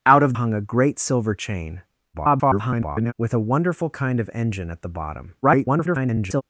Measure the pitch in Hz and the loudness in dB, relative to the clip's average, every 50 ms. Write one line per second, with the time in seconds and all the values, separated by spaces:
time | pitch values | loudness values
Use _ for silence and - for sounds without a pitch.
0 | _ 131 135 143 147 135 123 117 120 113 107 107 104 - 113 120 131 147 - - | _ 8 8 8 6 4 2 0 0 0 -2 -2 -4 0 2 2 2 2 0 -2
1 | - - 135 123 107 110 101 - - - 104 90 82 78 85 90 - _ _ _ | -4 -2 0 0 0 0 -2 -4 -4 -8 -6 -6 -6 -8 -10 -14 -16 _ _ _
2 | _ _ _ 80 - 147 143 135 147 139 113 104 107 117 117 117 113 76 73 107 | _ _ _ -2 0 2 2 4 4 2 2 2 0 -2 -2 -2 -2 -2 -2 -2
3 | 113 117 - - 117 113 - 117 107 110 127 147 175 180 160 - 170 156 - - | -2 -4 -2 -2 -2 0 0 0 0 2 0 0 0 -2 -2 -2 -6 -6 -4 -4
4 | 139 127 127 117 107 - - 117 117 117 101 98 90 85 85 - - 90 82 85 | -2 -2 0 -2 -2 -4 -4 -2 -2 -2 -2 -4 -6 -8 -10 -10 -10 -10 -8 -8
5 | 78 76 76 65 67 87 - _ - 139 160 139 131 127 139 165 160 175 175 135 | -8 -8 -10 -12 -14 -16 -12 _ 2 4 4 4 2 2 0 0 0 -2 -2 -2
6 | 131 123 113 110 104 90 - 143 - | 0 0 0 0 0 0 -2 -2 0